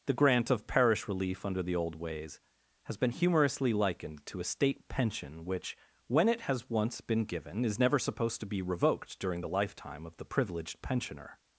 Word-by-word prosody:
The 135 - +3
grant 125 -3 +5
of 120 -5 +2
parish 120 -4 +4
relief 95 -1 -3
under 95 -2 -1
the 90 0 -2
old 85 -2 -1
ways 80 -2 -7 0.4
has - - -7
been 125 -2 +2
humorously 145 -5 +3
likened 90 -8 -1
to - - -8
a - - -3
State 140 -1 0
pension, 85 - -3
which, 95 0 -4 0.3
when 155 - +5
it 235 0 +2
has 130 - -3
once 110 +1 0
been 115 -1 0
given, 90 - -4
is 105 -3 0
never 125 +3 +5
supposed 115 -2 -1
to 105 - -7
be 100 -1 -3
revoked 90 -1 0
during 90 -2 -2
the - - -5
lifetime 95 -5 -3
of 80 0 -13
the - - -10
privileged 90 - -2
pensioner. 125 -2 -5
105 Hz, 190 wpm, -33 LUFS, 90-125 Hz, 0.4 s, grant